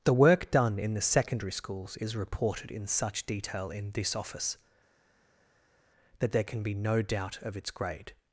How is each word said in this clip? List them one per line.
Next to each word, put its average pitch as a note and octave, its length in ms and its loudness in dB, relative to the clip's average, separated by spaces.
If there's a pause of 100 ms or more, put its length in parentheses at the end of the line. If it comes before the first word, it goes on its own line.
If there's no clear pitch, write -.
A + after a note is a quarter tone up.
The C3+ 120 6
work D#3 340 8
done A2+ 300 4
in G#2+ 160 -2
the G#2+ 80 -2
secondary G#2+ 500 2
schools F#2+ 460 -8
is A2+ 180 -4
reported G#2 560 -2
in G2+ 160 -8
such - 400 -4
detail G2 420 -6
in G2+ 220 -6
this G2+ 240 -2
office, - 420 -6 (1600)
that A#2 140 0
there A2 100 2
can A2 180 -6
be G#2 140 -2
no G#2+ 260 2
doubt G2 400 -4
of G#2 160 -8
its - 140 -10
grade." F#2 420 -6 (200)